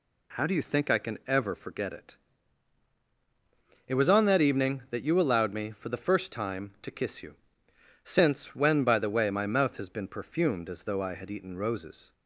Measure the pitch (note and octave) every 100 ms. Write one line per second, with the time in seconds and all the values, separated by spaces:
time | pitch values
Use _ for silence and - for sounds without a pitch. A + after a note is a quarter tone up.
0 | _ _ _ - D3+ D3 - D3 C#3+ A2+
1 | - G#2+ - C3+ G#2+ F2 F#2 F2 G2+ -
2 | - - _ _ _ _ _ _ _ _
3 | _ _ _ _ _ _ _ _ - C3
4 | C#3 G#3 G#3 F#3+ C#3+ C3 C3+ C3+ - B2
5 | B2+ F3 D3+ A#2 G#2+ G#2 G#2+ G#2+ A#2 A#2
6 | - F#3 - - G2+ F#2+ G2+ _ - -
7 | B2 - D2+ - _ _ _ _ _ _
8 | - - D#3+ C#3 - B2 C#3+ D3+ B2+ A2+
9 | G#2 A2 G#2+ G2+ G2+ B2 C3+ - G2 A2
10 | F#2 G#2+ - - E3 F#2 E2+ F2 - G2
11 | F#2+ F2+ F#2+ G2+ F#2 F2+ A2 A2 E2 -
12 | - _